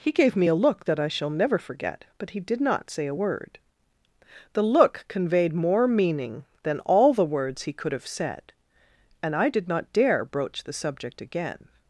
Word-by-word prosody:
He 310 - 0
gave 275 - +4
me 180 -3 +4
a 165 - +4
look 200 - +2
that 160 -4 +1
I 150 0 -1
shall 145 -1 -3
never 195 - +2
forget, - - -7 0.2
but - - -9
he 205 - -7
did 230 +9 -3
not 270 -2 0
say 150 -3 -4
a 140 - -5
word. 205 - -4 0.9
The 210 - 0
look 275 +9 +5
conveyed 175 -3 +1
more 180 +9 +3
meaning 160 - 0 0.2
than 150 -2 -2
all 245 +10 +6
the 195 -6 +3
words 135 -4 -3
he 150 - -6
could 150 0 -5
have 130 - -7
said, - - -7 0.7
and 160 -2 -3
I 225 - +3
did 215 -10 -2
not 165 -1 -3
dare 240 +5 +3
broach 140 -1 -5
the 145 - -11
subject 140 -5 -7
again. 170 -2 -8
175 Hz, 195 wpm, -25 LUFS, 150-215 Hz, 0.9 s, all